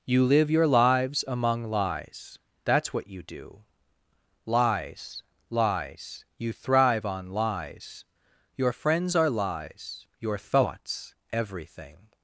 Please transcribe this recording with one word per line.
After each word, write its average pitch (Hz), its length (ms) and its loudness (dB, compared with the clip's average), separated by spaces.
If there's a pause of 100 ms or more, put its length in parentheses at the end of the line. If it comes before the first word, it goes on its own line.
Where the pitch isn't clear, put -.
"You 127 200 4
live 147 240 4
your 160 180 4
lives 127 600 4
among 117 380 -2
lies. 98 760 -4 (260)
That's 135 280 0
what - 140 -6
you 92 160 -12
do. 73 360 -14 (880)
Lies, 110 800 -2 (260)
lies 98 760 -2 (160)
you 117 100 -2
thrive 127 540 2
on 92 240 -6
lies. 95 720 -4 (540)
Your 127 160 0
friends 170 420 0
are 160 140 4
lies. 95 800 -6 (120)
Your 107 180 -2
thoughts, - 800 0 (160)
everything. 92 760 -8 (140)